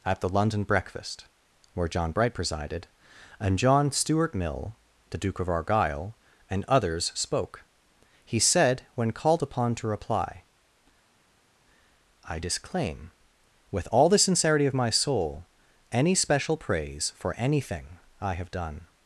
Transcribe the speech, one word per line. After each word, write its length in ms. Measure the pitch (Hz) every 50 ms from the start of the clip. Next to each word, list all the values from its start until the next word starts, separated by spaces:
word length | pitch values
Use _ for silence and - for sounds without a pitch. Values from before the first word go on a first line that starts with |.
| _
At 180 | 95 95 -
the 80 | - 92
London 340 | 90 98 104 110 104 104 101
Breakfast, 600 | - 107 95 - - - - - - - - - _ _ _ _ _ _ _ _ _ _
where 120 | 90 87
John 240 | 82 - 92 85 82
Bright 220 | 78 - 82 - -
presided, 540 | - 87 - 82 76 76 78 80 85 - _ _ _ _ - - - - - - _
and 200 | 107 95 95 92
John 320 | 123 127 135 143 143 143
Stuart 420 | 135 - - - 156 160 165 160 -
Mill, 420 | 95 87 80 69 64 - 101 110 _ _ _ _ _ _ _
the 60 | - 85
Duke 200 | - 95 90 -
of 80 | 90
Argyll, 680 | 90 87 82 78 - 107 110 92 76 73 71 85 104 - _ _ _ _ _ _ _
and 160 | 98 95 -
others 440 | - 131 135 101 87 80 85 - - -
spoke, 520 | - - - 160 131 90 - - - - _ _ _ _ _ _ _ _ _ _ _ _
he 140 | - - 110
said, 480 | - - - 180 160 123 131 127 - _ _
when 160 | - 117 113
called 320 | 110 - - 156 165 170
upon 340 | 143 - - 127 120 120 117
to 120 | - -
reply: 560 | 110 104 101 - - 117 98 85 - - 90 _ _ _ _ _ _ _ _ _ _ _ _ _ _ _ _ _ _ _ _ _ _ _ _ _ _ _ _ _ _ _ _ _ _ _ _ _
"I 160 | - 85 80
disclaim, 760 | 82 87 - - - - - 185 143 92 71 62 78 82 _ _ _ _ _ _ _ _ _ _ _ _
with 180 | - 92 - -
all 180 | - 117 147 175
the 120 | 208 196
sincerity 460 | - - 180 - - 160 151 147 143
of 80 | 139 135
my 140 | 131 123 113
soul, 580 | - - - 151 135 107 85 76 71 82 87 _ _ _ _ _ _ _ _ _
any 240 | - 123 139 175 190
special 420 | - - - 147 139 - - 160
praise 560 | 156 - - 101 82 76 71 69 73 - - -
for 180 | - - 92 80
anything 640 | - 117 135 151 143 - - 92 80 65 69 90 - - - _ _
I 140 | 107 98 87
have 180 | 85 90 87
done. 340 | - 92 85 80 76 76 - _ _ _ _